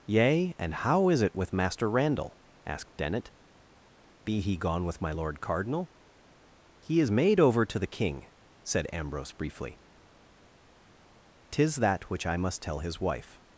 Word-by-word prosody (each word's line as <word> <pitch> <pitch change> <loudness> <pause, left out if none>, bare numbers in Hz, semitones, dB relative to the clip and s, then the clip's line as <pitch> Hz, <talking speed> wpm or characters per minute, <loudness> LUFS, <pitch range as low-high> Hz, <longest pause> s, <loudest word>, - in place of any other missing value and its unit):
"Yea, 145 - +4
and 85 -3 -4
how 180 - +4
is 165 -8 +4
it 100 - +2
with 95 -1 -3
Master 95 +4 +1
Randall?" 130 +5 +1 0.3
asked - - -8
Dennet. - - -3 0.9
"Be 110 -1 -1
he 100 -1 -1
gone 85 +2 -1
with 85 -1 -5
my 80 - -3
Lord 80 -1 -5
Cardinal?" 150 - -3 0.9
"He 160 +2 +1
is 145 - +2
made 185 - +5
over 120 -7 +7
to 105 - -4
the - - -2
King," 70 -2 -4 0.4
said - - 0
Ambrose 75 -4 -6
briefly. - - -9 1.7
"'Tis 150 0 +3
that 105 -6 +1
which 90 -2 -4
I 85 0 0
must 90 0 -2
tell 75 -2 -5
his 85 +1 -7
wife." - - -4
105 Hz, 155 wpm, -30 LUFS, 85-145 Hz, 1.7 s, over